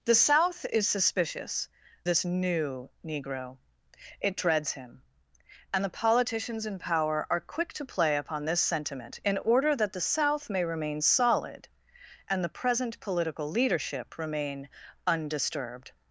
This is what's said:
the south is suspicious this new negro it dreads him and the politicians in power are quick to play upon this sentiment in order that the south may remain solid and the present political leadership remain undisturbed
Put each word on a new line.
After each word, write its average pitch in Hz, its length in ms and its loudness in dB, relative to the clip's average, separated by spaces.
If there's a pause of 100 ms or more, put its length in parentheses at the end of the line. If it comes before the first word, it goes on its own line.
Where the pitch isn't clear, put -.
the 233 100 4
south 320 580 4
is 214 140 2
suspicious - 800 0 (360)
this 175 180 2
new 170 640 0 (160)
negro 135 540 -6 (640)
it 196 160 -2
dreads 156 380 2
him 127 280 -12 (720)
and 190 100 2
the 190 60 -2
politicians 226 800 2
in 196 100 -4
power 156 540 2
are 175 80 2
quick - 340 -4
to 294 120 -6
play 156 300 2
upon 147 300 -2
this 170 160 0
sentiment 139 600 -4
in 196 140 0
order 262 380 4
that 214 160 0
the 185 80 -6
south 294 500 0
may 190 140 0
remain 156 380 -2
solid 180 680 2 (600)
and 185 140 0
the 170 40 -2
present 240 520 -2
political 160 500 -2
leadership 175 720 -2
remain 147 500 -4 (380)
undisturbed 143 840 -2 (200)